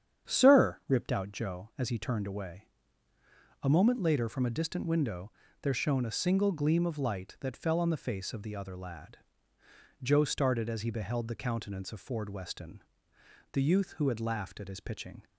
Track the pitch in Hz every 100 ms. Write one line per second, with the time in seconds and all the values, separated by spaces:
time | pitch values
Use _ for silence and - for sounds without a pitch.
0 | _ _ - - 254 277 98 - - 131
1 | - 113 98 - 104 90 101 - 123 117
2 | - 113 101 98 92 87 _ _ _ _
3 | _ _ _ - _ _ 139 156 214 247
4 | 170 143 113 - 123 117 165 - 160 165
5 | 135 90 95 _ - _ 143 131 151 135
6 | 117 - 180 190 202 160 147 170 175 147
7 | 131 98 92 - 131 - 160 165 170 160
8 | - 98 - 107 107 101 95 92 92 82
9 | 80 - _ _ _ _ - - - _
10 | 123 143 151 - 135 117 113 113 113 110
11 | 95 120 113 113 127 117 104 95 92 104
12 | - 117 101 98 90 - 80 98 _ _
13 | _ _ - - _ 139 139 190 190 -
14 | 143 113 113 113 95 - 95 95 - 113
15 | 90 87 -